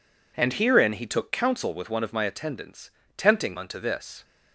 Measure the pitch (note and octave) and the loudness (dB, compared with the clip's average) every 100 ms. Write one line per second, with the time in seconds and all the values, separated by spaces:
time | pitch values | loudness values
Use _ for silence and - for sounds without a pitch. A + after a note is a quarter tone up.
0 | _ _ _ - B2+ - A#3 B3 G#2+ G#2 | _ _ _ -2 0 2 6 6 6 0
1 | A2+ A#2 - - B3+ B3+ G2+ E2 G#2+ A2+ | -2 -2 -2 -2 0 0 -2 -4 -4 -2
2 | A2 A2+ G#2 - D#3 A2 - - - _ | -2 0 -2 -2 -6 -6 -12 -16 -20 _
3 | _ - G3 A3 D#3+ F2+ F#2 F#2+ A2+ G2 | _ 2 4 4 -2 -6 -8 -6 -4 -6
4 | - - - _ _ | -8 -18 -20 _ _